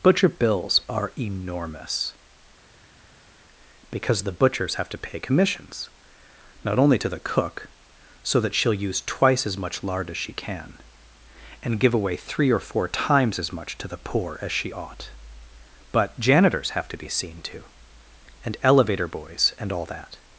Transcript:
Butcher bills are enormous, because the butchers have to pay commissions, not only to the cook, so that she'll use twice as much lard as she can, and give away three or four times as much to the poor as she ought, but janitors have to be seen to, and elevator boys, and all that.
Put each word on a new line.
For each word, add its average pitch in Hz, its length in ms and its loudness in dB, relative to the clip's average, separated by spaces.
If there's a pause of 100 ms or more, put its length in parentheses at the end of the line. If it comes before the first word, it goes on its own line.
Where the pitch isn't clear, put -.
Butcher 180 260 6
bills 104 600 0
are 104 260 -2
enormous, 87 1000 -6 (1800)
because 107 320 -2
the 98 100 -4
butchers 113 420 2
have - 140 -4
to - 80 -8
pay - 240 -10
commissions, - 680 0 (760)
not 104 140 2
only 139 200 6
to - 80 -2
the 85 140 -4
cook, - 480 -2 (540)
so - 180 2
that 107 120 -2
she'll - 200 2
use 98 280 -2
twice - 460 2
as 95 100 -4
much 95 280 -6
lard 92 240 -2
as 85 80 -8
she - 160 -8
can, 85 460 -10 (840)
and 117 160 0
give 117 140 6
away 98 240 0
three - 340 0
or 110 80 4
four 95 300 -2
times 131 500 2
as 85 140 -6
much 82 240 -10
to - 100 -10
the - 100 -8
poor 90 440 -4
as 95 100 -6
she - 220 -4
ought, - 400 -10 (800)
but 107 280 2
janitors 135 520 4
have 87 160 -4
to - 100 -8
be - 100 -12
seen 82 360 -8
to, - 220 -14 (800)
and 107 200 -4
elevator 107 440 6
boys, 78 520 -4
and 101 120 -4
all 87 140 -2
that. 78 340 -14 (180)